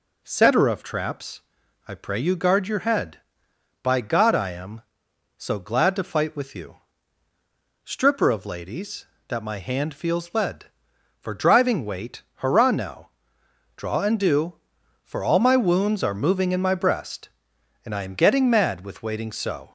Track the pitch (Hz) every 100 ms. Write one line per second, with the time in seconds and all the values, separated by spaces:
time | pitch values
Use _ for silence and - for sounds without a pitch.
0 | _ _ - - 240 262 131 104 - 98
1 | 95 - - - _ _ _ _ - 98
2 | - 101 156 180 180 196 190 208 226 214
3 | 87 - _ _ _ _ _ _ 127 131
4 | 107 165 226 160 92 87 92 113 _ _
5 | _ _ _ _ - 107 92 117 170 190
6 | - 156 156 156 139 95 78 - _ _
7 | _ _ _ _ _ _ _ _ - -
8 | 269 285 156 107 101 87 87 127 202 -
9 | - _ _ 117 107 104 90 131 151 -
10 | 170 170 165 220 175 82 - _ _ _
11 | _ _ - 104 160 226 247 202 104 92
12 | 113 - _ _ 131 170 254 180 92 65
13 | - _ _ _ _ _ _ - 95 123
14 | 202 220 190 147 165 - _ _ _ _
15 | _ 113 98 170 247 262 190 175 208 214
16 | 110 101 143 185 185 180 185 185 185 82
17 | - - - _ _ _ _ _ 113 104
18 | 95 92 175 269 254 233 151 92 95 -
19 | 113 110 113 - 107 76 69